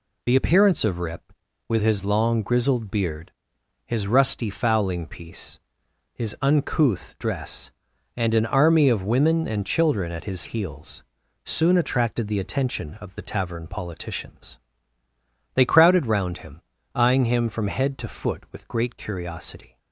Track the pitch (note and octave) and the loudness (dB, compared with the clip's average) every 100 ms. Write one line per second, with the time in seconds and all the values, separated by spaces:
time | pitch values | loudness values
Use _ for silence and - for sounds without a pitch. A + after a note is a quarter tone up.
0 | _ _ - C3 - F3+ G3+ E3+ G#2 F2 | _ _ 0 2 4 4 4 4 0 -2
1 | E2+ F2 _ - _ _ _ A2+ G#2+ G#2 | -4 -6 _ -20 _ _ _ 2 2 0
2 | G2 G#2 A2+ A#2 G#2 A#2+ A#2+ B2 G#2+ G#2+ | 0 2 2 0 2 0 2 0 -2 -2
3 | F2+ D#2 - _ _ _ _ _ _ A#2 | -2 -4 -12 _ _ _ _ _ _ -4
4 | G2 B2 C3 - G#2+ - A#2+ A2 G2 F2 | 2 2 4 0 -2 -2 0 2 2 -2
5 | - - E2 - - - _ _ _ _ | -4 -10 -12 -10 -10 -12 _ _ _ _
6 | _ - A2 - C3+ D3 - - C#3+ F#2 | _ -6 -4 0 2 2 2 2 2 2
7 | - _ A2+ E2+ D2 - - _ _ _ | -8 _ -4 -4 -6 -8 -8 _ _ _
8 | _ - A#2 A2+ A2 C3+ D#3 E3 C#3+ A2 | _ -4 2 2 2 4 4 6 4 2
9 | F#2+ B2 D3+ E3 D#3+ G#2 G2 - E3 A2 | 2 4 4 2 0 -2 -2 0 2 2
10 | E2+ E2+ - F#2 - A#2 F#2 D2 - - | -2 -4 -4 -2 -2 -2 -4 -8 -12 -16
11 | _ _ _ _ - - E3 F#3 - B2+ | _ _ _ _ -2 2 4 4 2 0
12 | A#2 - G#2 G#2 - - C3 - D#2+ - | 0 -2 -2 -2 0 -2 -2 -2 -6 -8
13 | G2 - - G#2 F2+ E2+ E2 - F2+ E2+ | -10 -10 -4 -4 -2 -6 -6 -6 -6 -8
14 | - - - - - - _ _ _ _ | -8 -8 -10 -12 -12 -12 _ _ _ _
15 | _ _ _ _ _ - B2+ E3 E3 F3+ | _ _ _ _ _ 0 2 6 6 4
16 | B2 G#2 F2+ F2 D#2 D2 _ _ _ C3 | 0 0 0 -4 -10 -16 _ _ _ 0
17 | B2 C3 A#2+ A#2+ A#2 A2+ G2+ - C#3 C3+ | 2 2 2 0 0 -2 -2 0 -2 -2
18 | A2+ - B2 F2+ - - - A2+ A#2+ - | -10 -4 -4 -6 -10 -18 -6 -4 -4 -6
19 | - F#2 F2 E2 - F2+ - _ _ | -8 -6 -6 -6 -8 -10 -18 _ _